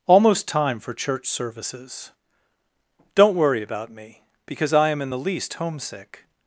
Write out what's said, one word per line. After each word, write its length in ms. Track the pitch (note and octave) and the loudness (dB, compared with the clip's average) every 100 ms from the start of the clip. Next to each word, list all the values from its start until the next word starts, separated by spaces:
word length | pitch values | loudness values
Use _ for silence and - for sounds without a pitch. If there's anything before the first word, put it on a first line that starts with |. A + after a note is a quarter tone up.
| - | 8
Almost 400 | F#3+ A3 G3 - | 6 8 2 0
time 320 | D#3 D3 A2+ | -2 0 -4
for 160 | - | -8
church 320 | A2+ - C3+ - | -6 -4 -4 -6
services. 840 | - A#2+ A2+ - B2+ B2+ - - _ _ _ _ _ _ _ _ _ _ | -6 -8 -8 -12 -12 -16 -18 -18 _ _ _ _ _ _ _ _ _ _
Don't 220 | - G#3 | 4 4
worry 260 | F3+ D3 A#2+ | 6 0 0
about 300 | G#2 G#2+ A#2 | -4 -8 -10
me, 320 | A2 A2 - _ _ - | -16 -20 -20 _ _ -16
because 260 | C#3+ D3+ | -6 2
I 180 | D3+ D#3 | 2 2
am 120 | D3 | -2
in 100 | C#3 | -6
the 80 | B2+ | -6
least 360 | D#3+ E3+ - | -4 -6 -8
homesick. 720 | - E3+ D#3 - G2+ G2 - _ _ | -8 -8 -8 -12 -14 -18 -20 _ _